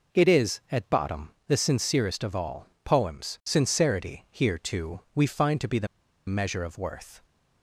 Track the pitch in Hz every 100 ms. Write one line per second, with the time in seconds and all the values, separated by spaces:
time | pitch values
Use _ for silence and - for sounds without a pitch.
0 | _ - 175 170 107 - _ 131 - 135
1 | 73 73 76 _ - 143 - 131 - 147
2 | 101 - 107 95 80 64 - _ - 147
3 | 92 69 - - - 165 131 - 156 95
4 | 85 90 _ - 120 87 - 95 80 87
5 | _ 147 147 - 147 151 117 120 101 _
6 | _ _ - 98 98 95 85 - 92 -
7 | - - _ _ _ _